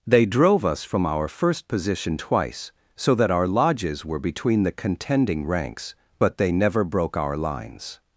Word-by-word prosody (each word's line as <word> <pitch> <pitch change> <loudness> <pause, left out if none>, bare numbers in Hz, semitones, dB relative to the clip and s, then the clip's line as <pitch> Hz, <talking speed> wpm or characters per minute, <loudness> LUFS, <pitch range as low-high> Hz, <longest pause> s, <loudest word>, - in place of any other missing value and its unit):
They 120 0 +7
drove 170 - +4
us - - -1
from 95 -4 -1
our 75 -1 -1
first 175 - -1
position 95 -6 -2
twice, - - -2 0.2
so - - +3
that - - +3
our 90 +1 +2
lodges 95 - 0
were 80 -1 -5
between 110 - 0
the 90 - 0
contending 95 - -1
ranks, 90 0 -5 0.2
but - - +2
they 95 -4 +1
never 105 +2 +2
broke 80 - -2
our 75 -1 -2
lines. 75 -3 -7
90 Hz, 170 wpm, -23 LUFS, 80-115 Hz, 0.2 s, They